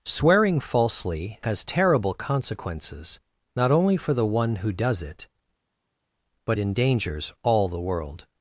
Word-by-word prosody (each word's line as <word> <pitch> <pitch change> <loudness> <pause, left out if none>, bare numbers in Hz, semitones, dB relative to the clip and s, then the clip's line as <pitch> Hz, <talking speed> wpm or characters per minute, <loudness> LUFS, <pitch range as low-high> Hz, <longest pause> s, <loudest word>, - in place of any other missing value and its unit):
Swearing 180 +1 +5
falsely 110 - 0
has 110 -5 0
terrible 155 - +2
consequences 125 - -4 0.4
not 125 +1 +2
only 185 +5 +4
for 150 - -2
the 120 -4 +1
one 115 +1 0
who 105 +3 -3
does 110 -1 -2
it, 75 - -11 1.2
but 115 -2 0
endangers 100 - -1
all 110 -5 +3
the 85 -1 -7
world. 85 -3 -6
115 Hz, 130 wpm, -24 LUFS, 95-130 Hz, 1.2 s, Swearing